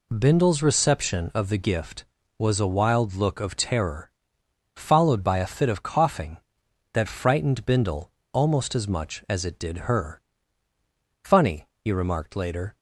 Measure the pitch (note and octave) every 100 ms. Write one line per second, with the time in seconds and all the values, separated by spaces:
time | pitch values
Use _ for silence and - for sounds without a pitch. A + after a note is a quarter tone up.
0 | _ A2 C3 E3+ F3+ D3 D3+ - - C#3+
1 | - F#2 E2+ A2 G2 G#2 G#2 E2+ - -
2 | - _ _ _ A2 G2+ G2 F#2 A2 A#2+
3 | A2+ F#2 G2+ - G2+ - - A#2+ F2+ D#2
4 | - _ _ _ _ _ _ - - D#3
5 | E3 A2+ F#2+ F#2 F#2 - C3+ G2+ - D3+
6 | D#3+ - D#2 D#2+ _ _ _ _ _ A#2
7 | A2 - B2+ D3+ D3 A#2+ - B2+ G2 D2
8 | - _ _ B2 D3+ D3 - B2 G2+ F2
9 | D#2 - - F#2 F2 - E2 E2+ E2 A#2+
10 | D#2+ - _ _ _ _ _ _ _ _
11 | _ _ - G3 B2+ D#2 - _ A2 F#2
12 | F2+ E2 D#2 G2 F2 E2+ G2+ _